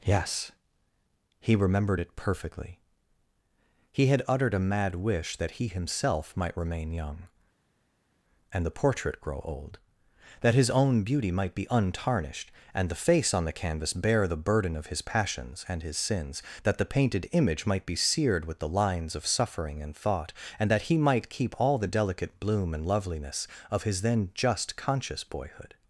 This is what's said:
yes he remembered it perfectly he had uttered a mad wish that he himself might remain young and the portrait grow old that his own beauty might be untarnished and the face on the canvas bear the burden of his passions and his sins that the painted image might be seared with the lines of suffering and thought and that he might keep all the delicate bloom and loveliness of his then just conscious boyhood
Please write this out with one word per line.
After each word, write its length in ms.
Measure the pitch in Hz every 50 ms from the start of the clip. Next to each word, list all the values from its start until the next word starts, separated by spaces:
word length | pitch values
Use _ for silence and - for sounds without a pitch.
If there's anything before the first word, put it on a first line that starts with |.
| -
yes 480 | 95 104 95 - - - - - - - _ _ _ _ _ _ _ _ _ _ _ _ _ _ _ _ _
he 160 | - - 113
remembered 460 | 101 98 90 95 101 104 101 98 87
it 160 | 85 - _
perfectly 640 | - - 107 92 - - 80 - - - - 87 _ _ _ _ _ _ _ _ _ _ _ _ _ _ _ _ _ _ _ _ _ _ _
he 160 | _ - 139
had 160 | 131 139 131 - -
uttered 260 | 127 131 135 117 101
a 60 | 95
mad 340 | 92 98 101 104 101 95 87
wish 420 | 87 95 113 104 82 78 - -
that 160 | - 85 82
he 140 | - - 123
himself 720 | 110 87 92 87 80 - - - 139 98 78 - - -
might 200 | 95 90 85 -
remain 360 | - 85 82 85 82 80 80
young 320 | 82 82 78 73 71 82 85 - _ _ _ _ _ _ _ _ _ _ _ _ _ _ _ _ _ _ _ _ _ _ _ _
and 140 | - 92 82
the 60 | 82
portrait 480 | - - - 139 123 - - 76 - -
grow 200 | - 76 71 71 -
old 340 | - 73 69 73 - - - _ _ _ _ _ _ _ _ - - - -
that 160 | - 120 113
his 140 | 135 131 113
own 340 | 120 131 139 135 127 113 98
beauty 260 | 107 139 147 117 92
might 240 | 87 95 98 90 -
be 140 | 98 - -
untarnished 800 | 123 117 101 92 87 - - 131 123 101 78 69 - - - - - - - - -
and 140 | 95 92 85
the 80 | 87
face 360 | - - - 175 165 117 -
on 120 | - 92 82
the 80 | 80
canvas 400 | - - - 85 78 78 78 -
bear 340 | - 92 90 110 113 110 98
the 100 | 85 82
burden 380 | 76 80 101 107 110 98 87 80
of 140 | 78 73 -
his 120 | - -
passions 640 | - - - 110 101 - - - 62 62 65 - - -
and 160 | 90 82 78
his 120 | 80 73
sins 460 | - - - 110 90 76 69 - - - - - -
that 160 | - 107 98 -
the 80 | 117
painted 420 | - - 139 139 120 - 95 87 -
image 340 | - 175 147 92 78 - -
might 180 | 110 98 95 -
be 100 | - 85
seared 520 | - - - - 160 151 127 98 82 76
with 120 | 80 80 -
the 100 | 82 78
lines 460 | 85 98 104 98 90 85 82 78 -
of 120 | 78 -
suffering 560 | - - - 123 - - - 82 76 73 76
and 120 | 73 76 78
thought 380 | - - 104 101 85 76 - - - - - - -
and 120 | 110 101
that 180 | 110 104 - -
he 80 | 170
might 320 | 160 147 143 131 113 - -
keep 260 | - - 131 107 - -
all 160 | 117 135 143
the 100 | 120 104
delicate 540 | 95 95 110 107 95 90 - 85 78 - _
bloom 340 | 101 101 107 104 95 85 78
and 140 | 78 78
loveliness 640 | 87 101 107 95 92 82 78 73 71 - - - - - - - -
of 120 | 104 101 -
his 200 | 107 98 90 101
then 280 | 113 120 113 101 90 -
just 420 | - - 123 107 - - - -
conscious 480 | - - - 139 135 - - - - -
boyhood 500 | _ - 71 65 - - - - - - _ _